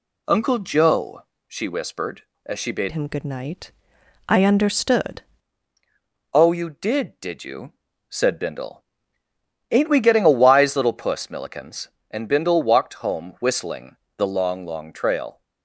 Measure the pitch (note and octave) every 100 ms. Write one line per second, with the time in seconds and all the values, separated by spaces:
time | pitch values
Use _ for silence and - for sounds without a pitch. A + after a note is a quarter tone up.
0 | _ _ - G3 A3+ A#3+ F3+ D3+ D#3+ A2
1 | A#1+ G1+ _ _ _ - G#2 E2+ D#2 -
2 | E2 - _ _ - G#2 B2 G#2+ G2 D#3+
3 | D3 D3 C#3+ C3 C3+ F3 - _ _ _
4 | _ _ - F#3+ G3 G3+ G#3 - - B3
5 | - - _ _ _ _ _ _ _ _
6 | _ _ _ C#3+ E3 F3 E3+ C#3+ G3+ C#4+
7 | F3+ _ F#2 E2+ C2+ C2+ D3 _ _ _
8 | _ - G#2 E2+ E2+ C#2 A#1+ - _ _
9 | _ _ _ _ _ _ _ B3 D4+ C#4+
10 | A3 A3 F#3 B2 B2+ C3+ C#3+ C#3 A#2+ G#2+
11 | G2+ D#2+ - D2+ C2+ C#2+ C#2 - - _
12 | _ A2 A2 C#3+ E3 E3+ A#2+ A#2+ - -
13 | A2 E2+ F2 - B2 - F2 C2+ B1+ _
14 | _ - G2 F#2+ F#2 F#2 F2 D#2+ D#2 -
15 | A2+ E2+ A1 _ _ _